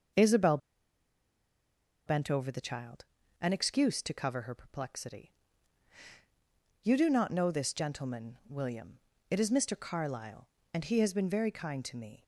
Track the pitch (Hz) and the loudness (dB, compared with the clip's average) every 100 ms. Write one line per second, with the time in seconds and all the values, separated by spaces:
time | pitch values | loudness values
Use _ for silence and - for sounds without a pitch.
0 | _ - 214 220 165 147 _ _ _ _ | _ 4 6 8 6 4 _ _ _ _
1 | _ _ _ _ _ _ _ _ _ _ | _ _ _ _ _ _ _ _ _ _
2 | - 147 143 139 131 123 - 120 120 - | -2 0 2 0 -2 -8 -8 -8 -10 -18
3 | - _ _ _ 175 190 - - 285 - | -20 _ _ _ -2 0 0 2 2 0
4 | - - 135 123 117 120 - - 127 - | -6 -4 -2 -4 -8 -12 -10 -8 -8 -8
5 | 120 104 - _ _ _ _ _ _ - | -12 -14 -20 _ _ _ _ _ _ -20
6 | - - _ _ _ _ _ _ 202 262 | -20 -20 _ _ _ _ _ _ 2 4
7 | 320 262 202 180 180 156 131 - 151 139 | 4 4 2 2 2 0 -2 -2 -4 -4
8 | 135 120 113 120 - 139 131 117 90 - | -6 -6 -10 -16 -12 -6 -4 -6 -12 -20
9 | _ _ _ 175 214 269 - 196 - 175 | _ _ _ 0 2 2 0 -6 -4 -4
10 | 151 123 110 104 - _ _ 165 165 226 | -4 -4 -10 -14 -20 _ _ -6 0 4
11 | 214 190 185 202 220 - 160 139 123 123 | 4 2 0 0 -2 -4 -6 -6 -6 -10
12 | 107 107 | -12 -16